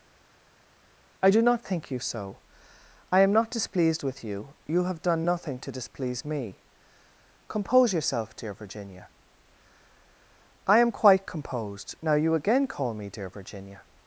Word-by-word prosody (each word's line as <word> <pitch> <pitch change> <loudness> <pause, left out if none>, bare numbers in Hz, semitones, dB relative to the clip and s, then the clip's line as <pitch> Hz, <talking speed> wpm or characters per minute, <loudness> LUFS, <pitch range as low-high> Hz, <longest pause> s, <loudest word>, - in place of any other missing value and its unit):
I 190 0 +7
do 225 +2 +5
not 240 0 +3
think 175 -6 -4
you 130 - -3
so. 100 -5 -6 0.7
I 190 +1 +7
am 195 +1 +5
not 225 +1 +3
displeased 165 -9 0
with 135 -2 -5
you. 105 +6 -8
You 175 +4 +1
have 180 -3 -4
done 170 -1 0
nothing 170 -7 -2
to - - -8
displease 125 0 -6
me. 140 -10 -6 0.9
Compose 230 +2 +3
yourself, 120 - -2
dear 105 -3 -8
Virginia." 100 -3 -13 1.6
"I 210 +4 +7
am 240 0 +5
quite 195 -3 +5
composed, 115 - -7
now 155 -2 +2
you 160 +2 +2
again 225 - +2
call 130 - -4
me 105 -2 -9
dear 100 -1 -8
Virginia. 100 0 -13
150 Hz, 145 wpm, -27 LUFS, -, 1.6 s, I